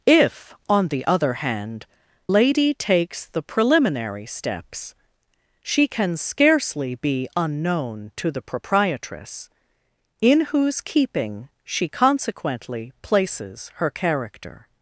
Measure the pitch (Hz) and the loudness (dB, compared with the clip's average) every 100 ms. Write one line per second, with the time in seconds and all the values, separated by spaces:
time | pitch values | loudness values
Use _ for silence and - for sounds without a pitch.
0 | - 320 - - - - - 202 180 135 | 6 6 6 0 -20 -20 0 0 2 -2
1 | - 175 135 120 139 107 107 110 - _ | 0 2 0 -2 -4 -4 -6 -10 -14 _
2 | _ _ - 202 254 285 294 285 - 180 | _ _ 0 4 4 2 0 -2 2 2
3 | 175 - - 160 - - 233 320 247 135 | 2 -8 -8 -8 -4 0 4 4 4 0
4 | 113 101 104 - 127 90 - - - _ | -4 -8 -10 -6 -6 -6 -8 -16 -16 _
5 | _ _ _ _ _ _ - - 294 - | _ _ _ _ _ _ -4 0 0 0
6 | 190 165 - - 294 311 - 147 131 123 | -2 -2 -6 2 4 4 0 -6 -6 -2
7 | 147 131 131 - 165 147 170 175 127 107 | -2 0 -2 -2 -2 -2 -2 -2 -2 -8
8 | 104 - 165 139 - 123 - 196 202 131 | -12 -4 -4 -4 -8 -10 0 2 2 -2
9 | - 76 101 - - _ _ _ _ _ | -8 -14 -14 -18 -18 _ _ _ _ _
10 | _ _ 226 294 302 294 277 - - 302 | _ _ 4 4 4 2 0 -2 -2 0
11 | 269 165 110 104 131 _ - - 165 - | 0 -2 -4 -8 -14 _ -10 -6 -6 2
12 | 254 285 - - 156 123 - 120 117 _ | 2 2 -4 -6 -6 -6 -6 -8 -10 _
13 | - 208 190 - 98 113 - - 160 - | 0 0 0 -6 -12 -12 -18 -4 -4 -2
14 | 175 147 117 - - 60 _ _ | -2 -2 -4 -12 -18 -18 _ _